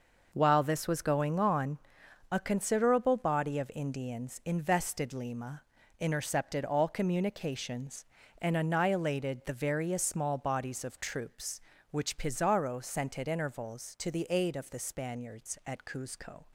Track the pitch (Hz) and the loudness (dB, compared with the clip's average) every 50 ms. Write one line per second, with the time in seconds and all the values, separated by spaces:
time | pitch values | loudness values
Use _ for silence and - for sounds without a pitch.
0 | _ _ _ _ _ _ _ 139 151 147 147 151 139 147 156 156 - - 170 156 | _ _ _ _ _ _ _ 4 6 8 8 8 6 4 0 0 2 0 0 2
1 | - 156 143 143 147 147 160 180 208 208 175 147 131 139 151 - - - - - | 2 2 4 4 4 2 2 4 4 4 4 4 2 0 -4 -6 -8 -20 -20 -20
2 | - - - _ - - 185 190 - - 208 196 - - 226 220 226 240 247 247 | -20 -20 -20 _ -6 -2 -2 -2 0 0 0 0 2 2 2 4 6 6 4 4
3 | 233 254 254 233 - 160 151 147 147 147 143 147 139 131 - 151 143 143 131 135 | 4 2 2 2 2 2 2 2 2 2 0 -2 -2 -2 -4 -4 -4 -2 -2 -4
4 | 127 127 120 117 123 127 - - _ 170 175 175 151 170 180 175 - - - - | -4 -4 -4 -6 -6 -8 -10 -8 _ -2 -2 0 2 2 2 2 2 -2 -2 -4
5 | 147 120 131 131 123 120 120 120 120 123 143 147 _ _ _ _ - _ _ _ | -4 -4 -2 -6 -6 -4 -6 -6 -6 -8 -10 -12 _ _ _ _ -20 _ _ _
6 | - 160 156 147 - - - 143 - - - 143 - - 143 147 156 165 - - | 0 0 0 0 0 0 0 0 0 0 -2 -2 0 0 2 2 2 2 2 0
7 | 196 185 175 180 190 202 - - - 156 131 - - - 123 123 135 139 - - | 2 2 2 2 2 0 -2 -4 -6 -4 -4 -4 -6 -6 -6 -6 -6 -8 -12 -14
8 | - _ _ - - - _ - - 170 165 165 160 160 165 165 175 196 196 180 | -16 _ _ -20 -20 -20 _ -4 0 2 2 2 2 2 4 4 4 4 2 2
9 | 165 151 143 139 135 135 135 123 - - 139 123 147 143 147 156 160 175 180 180 | 2 0 0 0 -2 -2 -4 -4 -6 -8 -4 -2 0 0 0 0 0 0 0 0
10 | - - - 160 147 147 143 135 - 139 135 131 131 131 127 - - 127 - _ | 0 -2 0 0 0 0 -2 0 0 0 0 0 -2 -4 -8 -6 -8 -8 -8 _
11 | - - - 143 117 - _ - - - - - - - - - _ _ - 147 | -10 -6 -4 -6 -6 -6 _ -10 -10 -10 -10 -10 -14 -20 -20 -20 _ _ -4 -2
12 | 147 - - - - 151 123 - 175 185 214 196 151 127 123 127 123 - - 151 | -2 -2 -4 -2 -2 -2 0 2 2 4 4 4 2 0 -4 -6 -6 -4 -4 -2
13 | 139 135 - 139 131 151 160 165 156 139 123 - 117 113 113 120 - - - _ | -2 -2 -4 -4 -4 -2 -2 0 -2 -2 -4 -6 -8 -8 -8 -10 -12 -14 -12 _
14 | - 175 151 170 165 - 175 180 180 175 143 139 131 - - 123 - - - - | -6 -4 -2 -2 -2 0 0 2 2 0 -2 -4 -8 -8 -8 -8 -8 -8 -6 -6
15 | 131 127 120 120 120 117 110 113 _ - - - _ 135 131 - - - - 135 | -6 -6 -6 -8 -8 -10 -12 -14 _ -12 -12 -10 _ -8 -8 -8 -8 -8 -8 -8
16 | 131 123 - _ - - - - - - | -6 -8 -10 _ -12 -14 -14 -16 -18 -20